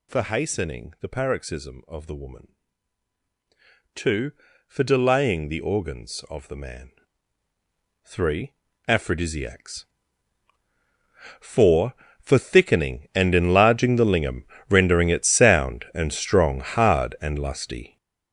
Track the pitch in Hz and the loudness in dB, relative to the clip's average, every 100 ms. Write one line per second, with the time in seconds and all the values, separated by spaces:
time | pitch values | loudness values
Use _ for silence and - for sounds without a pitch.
0 | _ 131 101 113 156 - 85 62 64 _ | _ -6 -2 -4 -4 -4 -6 -8 -14 _
1 | 92 127 135 107 - 78 69 64 _ 78 | -10 -6 -4 -4 -6 -12 -12 -18 _ -14
2 | 80 73 67 60 - _ _ _ _ _ | -12 -14 -14 -18 -20 _ _ _ _ _
3 | _ _ _ _ _ _ _ _ _ - | _ _ _ _ _ _ _ _ _ -6
4 | 135 104 139 _ _ _ _ - 131 131 | -2 -2 -4 _ _ _ _ -6 0 2
5 | 127 131 139 85 73 80 78 104 80 64 | 2 2 0 -2 -4 -6 -4 -4 -6 -12
6 | 55 - - 78 - 69 67 62 64 _ | -14 -16 -14 -16 -12 -14 -12 -14 -20 _
7 | _ _ _ _ _ _ _ _ _ _ | _ _ _ _ _ _ _ _ _ _
8 | _ - 85 78 131 _ _ _ - 113 | _ -4 -4 -4 -10 _ _ _ -2 -2
9 | - 82 87 78 62 - - - - _ | -2 -4 -4 -6 -10 -14 -18 -18 -18 _
10 | _ _ _ _ _ _ _ _ _ _ | _ _ _ _ _ _ _ _ _ _
11 | _ _ - - - - 98 80 117 - | _ _ -20 -20 -4 4 6 6 0 -8
12 | _ _ - 131 - 185 - 95 71 64 | _ _ 2 2 4 2 4 0 0 -8
13 | - 95 92 87 87 92 110 120 123 120 | -6 0 2 4 4 6 6 4 0 2
14 | 110 90 69 64 - - _ 98 92 87 | 2 2 0 -6 -14 -20 _ 4 4 4
15 | 85 85 - - 120 85 65 60 - - | 2 0 0 4 6 6 0 -8 -12 -6
16 | 80 - - 98 78 67 - - 113 73 | -6 -6 0 2 2 -2 -6 0 2 2
17 | 62 - 76 73 69 - - 60 - _ | -2 -6 -6 -4 -6 -8 -10 -12 -14 _
18 | _ _ _ | _ _ _